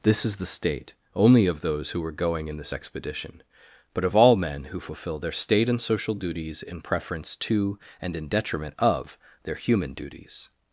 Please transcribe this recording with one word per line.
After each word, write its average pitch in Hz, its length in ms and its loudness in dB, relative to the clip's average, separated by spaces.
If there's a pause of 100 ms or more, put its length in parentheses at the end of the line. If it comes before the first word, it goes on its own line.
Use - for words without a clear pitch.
This 107 220 4
is 104 120 -2
the 95 80 -6
state, - 500 -4 (200)
only 113 300 8
of 82 160 -2
those 76 300 -2
who 90 100 -2
were 80 100 -4
going 80 360 -2
in 78 100 -8
this 73 160 -6
expedition, - 720 -10 (500)
but 90 120 -2
of 87 100 0
all 117 200 10
men 73 300 -4
who 85 140 -8
fulfill 80 400 -8
their 80 120 -4
state 110 360 2
and 120 140 0
social 110 340 -2
duties 82 480 -6
in 85 180 -10
preference 82 560 -6
to 101 400 0 (240)
and 87 140 -6
in 78 140 -8
detriment 76 500 -4
of 78 380 0 (260)
their - 120 -6
human 95 380 0
duties. - 560 -12 (240)